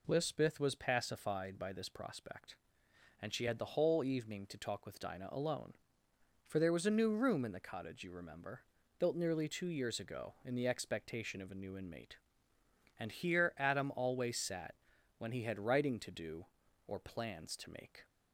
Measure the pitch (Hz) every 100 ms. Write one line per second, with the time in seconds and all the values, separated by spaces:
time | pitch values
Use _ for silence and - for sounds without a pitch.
0 | - 165 - - 156 - 143 - - 123
1 | - 113 110 98 95 101 95 92 95 -
2 | - - - - - - _ _ _ _
3 | - _ 107 - 120 117 110 - 160 165
4 | 131 131 110 101 98 101 - 101 - -
5 | 92 87 95 - 151 143 - - _ _
6 | _ _ _ _ _ 156 165 170 190 214
7 | 226 214 262 170 120 92 - 90 90 -
8 | 92 90 87 80 90 123 _ _ _ _
9 | 175 151 170 160 156 - 180 156 120 107
10 | 95 65 92 - - 123 123 120 - 110
11 | - 120 107 95 95 95 95 95 92 71
12 | - - _ _ _ _ _ _ _ -
13 | 110 - 175 170 175 - 139 139 139 123
14 | 127 127 120 117 - 92 80 - _ _
15 | _ _ 113 123 113 101 104 135 151 110
16 | - 90 82 80 95 _ _ _ - 101
17 | - - 113 85 80 - - 82 - -
18 | - _ _